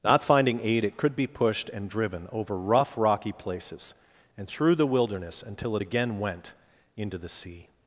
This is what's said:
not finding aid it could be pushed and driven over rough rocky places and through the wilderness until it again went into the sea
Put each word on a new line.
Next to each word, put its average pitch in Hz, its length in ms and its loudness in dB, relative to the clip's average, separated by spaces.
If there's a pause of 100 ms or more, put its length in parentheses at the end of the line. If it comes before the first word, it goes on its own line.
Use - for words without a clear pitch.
not 123 200 6
finding 131 400 4
aid 113 220 2
it 101 120 -2
could 143 180 0
be 131 120 -2
pushed 113 420 0
and 101 220 -8
driven 92 420 -4
over 104 240 -4
rough 110 400 2
rocky 107 360 2
places - 640 -10 (440)
and 98 100 -10
through 165 280 4
the 156 100 4
wilderness 104 560 0
until 107 340 -6
it 104 60 0
again 113 400 0
went 87 340 -4 (420)
into 101 220 -6
the 85 120 -10
sea 87 400 -14 (160)